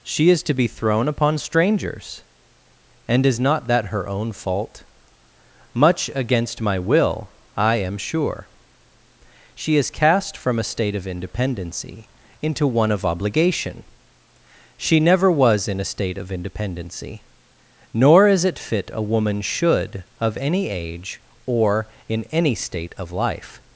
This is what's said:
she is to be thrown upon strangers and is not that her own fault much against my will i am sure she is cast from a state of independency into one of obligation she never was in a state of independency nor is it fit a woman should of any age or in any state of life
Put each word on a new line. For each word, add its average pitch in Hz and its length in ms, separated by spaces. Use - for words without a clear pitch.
she 160 260
is 180 140
to 135 100
be 127 140
thrown 110 400
upon 151 300
strangers 165 840
and 127 180
is 123 140
not 131 280
that 120 200
her 98 200
own 104 240
fault 98 520
much 151 420
against 117 460
my 101 180
will 92 500
i 110 220
am 98 200
sure - 500
she - 220
is 143 160
cast 170 460
from 120 200
a 113 60
state 104 320
of 95 120
independency 92 1000
into 151 240
one 113 260
of 101 140
obligation 101 760
she - 240
never 180 320
was 123 360
in 98 120
a 95 60
state 92 320
of 92 140
independency 90 920
nor 151 340
is 190 160
it 175 140
fit - 380
a 110 80
woman 104 380
should 98 640
of 113 180
any 165 300
age 87 540
or 110 420
in 113 220
any 156 240
state 85 420
of 87 140
life 98 500